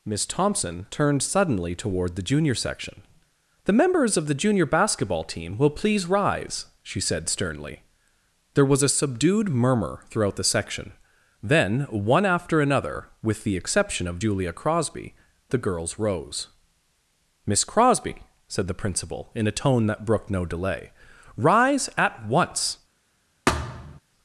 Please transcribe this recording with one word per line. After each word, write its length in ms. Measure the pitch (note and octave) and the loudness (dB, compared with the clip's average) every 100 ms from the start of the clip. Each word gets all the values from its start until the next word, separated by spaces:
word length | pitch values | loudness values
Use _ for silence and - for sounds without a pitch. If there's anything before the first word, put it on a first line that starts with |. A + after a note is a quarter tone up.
Miss 220 | - G#2 | -4 -4
Thompson 600 | - - G3 G3+ F2 E2+ G2 | -2 0 0 0 -4 -8 -10
turned 320 | - D3 C#3+ | 0 2 2
suddenly 540 | - F#3+ F#3 G#2 E2+ | 0 0 2 0 -2
toward 400 | F2+ G#2+ F2+ F2+ | -4 -2 -2 -2
the 80 | F2 | -4
junior 320 | F2+ C#3+ D#3+ | 0 2 2
section. 480 | A#2 - C2 - - - _ _ _ _ _ | 0 -4 -8 -12 -14 -20 _ _ _ _ _
"The 80 | - | 2
members 440 | G#3+ F#4 F4+ A#3+ F#3 | 4 4 4 2 2
of 80 | |
the 80 | D3+ | 0
junior 320 | C#3 G#3+ G3+ | 0 2 2
basketball 580 | D3 D#3+ G#3 - G#2+ E2 | 2 4 2 0 -2 -2
team 360 | - - E2 G2+ | -4 -8 -8 0
will 100 | D3 | 0
please 380 | D3 G#3+ G#3 E3+ | 2 0 0 0
rise," 580 | G3 F3 D#2+ - - - _ | 0 0 -2 -6 -10 -12 _
she 180 | - G2+ | -10 -6
said 300 | - E2+ D#2+ | -2 -2 -2
sternly. 540 | - F#2 D2+ D2 C2+ _ _ _ _ _ _ _ | -4 -4 -6 -12 -14 _ _ _ _ _ _ _
There 100 | - | 2
was 160 | C#3 C#3 | 4 4
a 80 | C#3 | 4
subdued 600 | - D3 A#2 D3+ G#3 G#3 | 2 -2 2 2 4 2
murmur 540 | B2 B2 B2 D2+ C2 - | 2 4 2 0 -8 -8
throughout 280 | A2 G2+ - | -2 0 0
the 60 | |
section, 500 | F#2 A#2 - - G2 - _ _ _ _ | 0 0 -2 -10 -12 -18 _ _ _ _
then 380 | G2+ D#3 G2 A#2+ C#3+ | 2 2 4 0 -2
one 340 | G#2+ G2+ D3+ | -2 2 4
after 360 | G3+ F3 - D#3 | 4 0 2 2
another, 480 | C#3+ C3+ D#2 - - _ | 2 0 -2 -8 -12 _
with 220 | A2 G#2+ | -2 -2
the 120 | A2 | -2
exception 520 | F#2 - G#3 G3+ - F2+ | -2 0 0 0 -2 -4
of 120 | F2 | -2
Julia 360 | A2 G2 F2 | -2 0 -2
Crosby, 640 | - D#3 E3+ D3 - G1+ - _ _ _ | -4 -2 0 -2 -8 -14 -18 _ _ _
the 80 | C3 | -2
girls 420 | A2+ E2+ E2+ - | -2 -4 -6 -2
rose. 480 | G#2+ F2+ C2+ - - _ _ _ _ _ _ _ _ _ | -2 -2 -6 -12 -12 _ _ _ _ _ _ _ _ _
"Miss 200 | - G2+ | -2 -2
Crosby," 580 | - G#3 B3 A3 - - - _ _ | 0 4 4 4 -2 -10 -20 _ _
said 220 | - F#2 | -4 -4
the 60 | |
principal 560 | F#2 G2+ F2 E2+ B1 - | -4 -4 -4 -8 -10 -10
in 140 | - G#2+ | -2 -2
a 100 | - | 0
tone 280 | C#3+ B2+ G#2+ | 2 2 2
that 180 | - | -2
brooked 260 | G#2+ G#2 - | 0 0 0
no 140 | F#2+ | -4
delay, 480 | F2 E2+ F#2+ C#2+ - _ - - - - | -2 -4 -4 -6 -10 _ -20 -20 -16 0
"rise 520 | C3+ G#3+ C4 C#4+ - - | 4 4 4 0 -2 -2
at 280 | F#3+ - | -2 -2
once! 540 | G#2+ D#3+ - - - - _ _ _ _ _ _ - - - - - - _ _ | -2 0 0 -2 -6 -6 _ _ _ _ _ _ 0 0 -6 -10 -16 -20 _ _